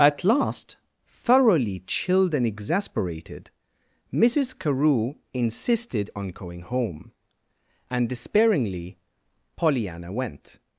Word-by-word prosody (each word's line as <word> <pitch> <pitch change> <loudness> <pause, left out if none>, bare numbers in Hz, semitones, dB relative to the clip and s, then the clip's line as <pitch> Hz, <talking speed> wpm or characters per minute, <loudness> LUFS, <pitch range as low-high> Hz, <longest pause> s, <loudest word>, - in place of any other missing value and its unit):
At 145 +3 +5
last, 235 +9 +1 0.3
thoroughly 175 - +3
chilled 185 - +1
and 125 -5 +2
exasperated, 105 - -4 0.6
Missus 250 +3 +4
Carew 140 -3 +1 0.2
insisted 120 - 0
on 100 -2 -5
going 85 -1 -10
home; 110 -4 -4 0.8
and 125 -2 0
despairingly 120 - +1 0.6
Pollyanna 100 - -1
went. 120 - -7
125 Hz, 90 wpm, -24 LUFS, -, 0.8 s, At